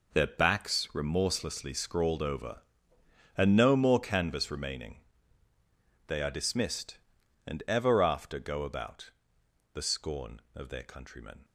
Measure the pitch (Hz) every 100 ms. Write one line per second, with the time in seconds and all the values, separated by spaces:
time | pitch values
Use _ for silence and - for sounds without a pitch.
0 | _ 78 73 - 82 101 - - - -
1 | 73 87 95 - 78 - 69 64 - 87
2 | 82 80 73 67 60 55 _ _ _ _
3 | _ _ _ - 98 104 123 135 131 123
4 | - 98 82 73 - 71 69 65 57 -
5 | _ _ _ _ _ _ _ _ _ _
6 | - 76 71 69 - 120 98 - - -
7 | _ _ _ _ - 78 - 113 123 113
8 | 87 71 - 71 65 73 71 67 53 -
9 | - _ _ _ _ _ _ 73 - -
10 | 80 71 58 57 _ - 67 67 60 67
11 | 62 65 55 - _